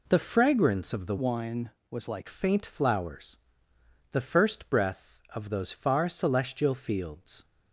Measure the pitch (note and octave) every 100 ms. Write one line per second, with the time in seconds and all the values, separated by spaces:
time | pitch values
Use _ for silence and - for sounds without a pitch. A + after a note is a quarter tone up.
0 | _ E3+ - - C4 A#3+ D3 G2 - A2
1 | F#2 G2+ B2+ A#2 A2+ A#2+ A#2 _ _ A#2+
2 | - G2+ - - F#3 G3+ - - C3+ G#2
3 | F2 C#2 - - _ _ _ _ _ _
4 | _ C#3+ B2+ E3+ G#3+ - - B2 F#2+ F#2+
5 | - _ _ A2+ G#2 G2+ F#2 - C#3 C#3
6 | F3 - D#3+ B2+ B2+ - D3 B2+ - G2
7 | E2+ D2+ - - _ _ _